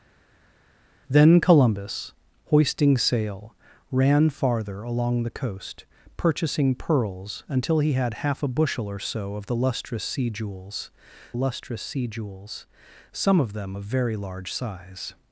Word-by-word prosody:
Then 150 +5 +9
Columbus, 120 - +4 0.3
hoisting 145 -2 +4
sail, 110 -2 -1 0.4
ran 145 +4 +5
farther 110 -8 -2
along 120 0 -1
the 115 - -4
coast 105 -9 -8 0.3
purchasing 155 -5 +1
pearls 105 - -2
until 140 +4 +1
he 150 0 +2
had 125 -4 -1
half 145 +5 -3
a 145 - 0
bushel 130 -5 -1
or 100 0 -6
so 100 0 -5
of 105 -1 -8
the 120 - -2
lustrous 120 -1 -2
sea 125 -4 -2
jewels 100 -2 -8 0.4
lustrous 125 -2 -4
sea 130 -4 -4
jewels, 105 -2 -10 0.5
some 195 -3 +3
of 120 -8 -1
them 100 -2 -7
of 100 0 -8
very 120 +1 -1
large 95 -2 -7
size. 95 -5 -7
120 Hz, 135 wpm, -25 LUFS, 100-135 Hz, 0.5 s, Then